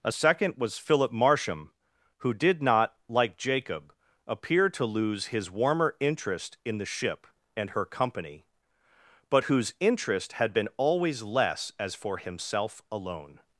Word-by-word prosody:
A - - 0
second 165 +3 +4
was 115 -4 -3
Philip 140 -5 +3
Marsham, 110 - +2 0.5
who 125 - -1
did 165 - +3
not, 115 -3 +4
like 120 -1 +2
Jacob, 130 0 -3 0.3
appear 190 +4 +2
to 135 -8 -2
lose 110 -2 -2
his 110 -6 -4
warmer 150 - +2
interest 145 +2 -2
in 115 -3 -4
the 100 - -6
ship - - -4 0.3
and - - -4
her - - -2
company, 75 +1 -5 0.8
but 135 -1 +5
whose 120 -6 +1
interest 215 - +1
had - - 0
been - - +1
always 155 -2 +1
less 105 -1 0
as - - -3
for - - -6
himself 90 -2 -5
alone. 90 -8 -9
125 Hz, 145 wpm, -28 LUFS, 105-155 Hz, 0.8 s, but